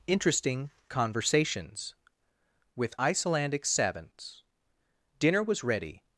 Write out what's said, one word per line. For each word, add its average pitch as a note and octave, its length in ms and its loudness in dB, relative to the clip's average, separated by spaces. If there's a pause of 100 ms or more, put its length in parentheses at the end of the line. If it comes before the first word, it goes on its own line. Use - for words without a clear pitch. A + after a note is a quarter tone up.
INTERESTING C#3+ 640 0 (180)
CONVERSATIONS A#2 1040 0 (800)
WITH A#2+ 220 -2
ICELANDIC C#3+ 680 0
SAVANTS - 760 -4 (760)
Dinner F3+ 240 4
was G#3+ 220 -2
ready. F#2 380 -4 (140)